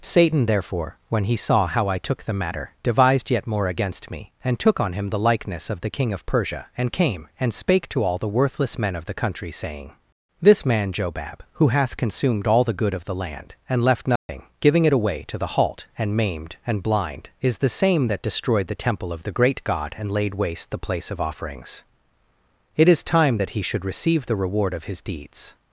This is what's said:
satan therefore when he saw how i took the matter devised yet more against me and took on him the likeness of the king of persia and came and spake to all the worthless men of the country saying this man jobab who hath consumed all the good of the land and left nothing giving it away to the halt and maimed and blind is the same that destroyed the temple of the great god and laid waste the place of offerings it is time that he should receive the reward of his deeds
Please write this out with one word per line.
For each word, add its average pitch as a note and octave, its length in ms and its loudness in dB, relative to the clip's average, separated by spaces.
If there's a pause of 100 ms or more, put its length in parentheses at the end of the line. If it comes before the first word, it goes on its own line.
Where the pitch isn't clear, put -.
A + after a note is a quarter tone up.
satan D3+ 460 4
therefore F#2+ 500 -2 (120)
when G#2+ 160 0
he A#2 100 2
saw G#2+ 320 2
how G#2+ 200 0
i F#2+ 120 0
took - 240 -4
the G#2+ 100 -4
matter F2 380 -4 (100)
devised B2+ 480 4
yet A2+ 160 0
more G#2 220 0
against F#2 420 -4
me - 240 -12 (100)
and B2+ 160 0
took - 200 2
on G2 140 0
him G2+ 160 -4
the G#2 100 -2
likeness G#2+ 500 0
of F#2 120 -6
the A2 100 -4
king B2 200 -2
of F#2+ 140 -6
persia F#2+ 500 -2
and B2 160 -2
came A#2+ 360 -2 (120)
and B2 140 0
spake - 360 2
to B2 140 0
all F2+ 140 0
the G#2+ 120 -2
worthless C3 500 0
men G2+ 160 -2
of E2 100 -8
the G2 80 -6
country F#2 380 -4
saying D2+ 420 -8 (480)
this G3+ 240 6
man G#2+ 260 2
jobab E2+ 500 -6 (120)
who D#3+ 140 4
hath C3 300 0
consumed A2+ 500 0
all A#2 160 4
the A#2 100 0
good G2 220 0
of F2 100 -8
the G2 80 -6
land F2 400 -8 (160)
and B2 140 0
left B2 240 2
nothing F#2+ 400 -2 (120)
giving D#3+ 260 6
it D3 80 4
away G#2 340 0
to - 100 -8
the F#2 160 -4
halt - 320 0 (140)
and G#2 180 0
maimed E2+ 380 -2 (100)
and G#2+ 160 -2
blind F#2+ 480 -2 (100)
is B2+ 200 -2
the C3+ 100 2
same F3 380 2
that G#2+ 160 -2
destroyed G#2 460 0
the - 120 -6
temple G2 320 -2
of E2 80 -8
the G#2 100 -6
great B2 320 0
god D#2 360 -4
and G#2 100 -4
laid G#2 240 0
waste F#2+ 380 -4
the - 80 -6
place - 320 -4
of F2 100 -4
offerings D2+ 600 -6 (920)
it D#3+ 140 6
is E3 140 6
time C3+ 340 4
that G#2 160 -2
he G#2 120 -4
should F#2+ 220 -2
receive D3+ 420 0
the A2 100 0
reward F#2+ 360 0
of E2+ 120 -6
his G2 160 -6
deeds - 560 -8 (160)